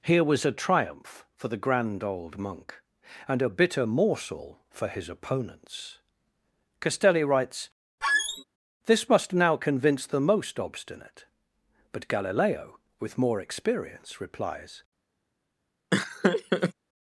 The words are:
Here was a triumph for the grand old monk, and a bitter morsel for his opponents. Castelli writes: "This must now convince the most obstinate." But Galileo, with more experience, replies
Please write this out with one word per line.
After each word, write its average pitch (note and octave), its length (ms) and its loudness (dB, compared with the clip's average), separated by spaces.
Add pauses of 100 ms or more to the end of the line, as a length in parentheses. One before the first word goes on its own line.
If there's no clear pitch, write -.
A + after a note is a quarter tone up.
Here E3+ 200 4
was D3 220 2
a C#3+ 60 2
triumph - 720 -2 (100)
for - 120 -10
the G#2+ 140 -4
grand A2+ 420 0
old F#2 360 -6
monk, - 420 -10 (460)
and C3 120 0
a B2+ 100 2
bitter C3+ 360 0
morsel A2 720 -2 (140)
for - 160 -6
his D#2+ 220 -10
opponents. - 920 -8 (800)
Castelli E3+ 440 4
writes: C3+ 460 0 (1160)
"This A3+ 220 4
must G#3 260 4
now F3 220 6
convince C#3+ 520 2
the C#3+ 140 0
most F3 380 0
obstinate." - 680 -12 (680)
But - 160 -10
Galileo, A2 720 -2 (180)
with - 200 -8
more A#2+ 240 2
experience, - 800 -6
replies E2 640 -10 (2250)